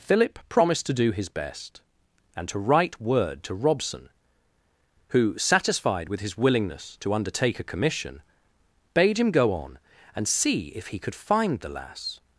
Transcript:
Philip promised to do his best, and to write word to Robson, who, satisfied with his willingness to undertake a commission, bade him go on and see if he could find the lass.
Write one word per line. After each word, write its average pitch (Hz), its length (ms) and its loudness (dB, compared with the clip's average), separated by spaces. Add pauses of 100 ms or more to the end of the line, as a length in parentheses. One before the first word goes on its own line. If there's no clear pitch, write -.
Philip 220 380 2 (100)
promised 170 380 4
to 147 60 0
do 117 180 4
his 95 180 -4
best, - 500 -10 (560)
and 87 140 -6
to 101 100 -6
write 143 400 2
word 107 440 0
to - 100 -8
Robson, 113 560 -2 (1000)
who, 117 280 4
satisfied 113 720 0
with 98 140 -6
his 104 160 -8
willingness 110 640 0
to 101 120 0
undertake 107 460 -2
a - 40 -8
commission, 87 580 -4 (720)
bade 202 260 4
him 233 100 4
go 127 220 4
on 67 260 -8 (380)
and 104 120 -4
see 110 460 -2
if - 140 -10
he 107 120 -8
could - 140 -6
find 202 460 0
the - 80 -10
lass. - 540 -12 (160)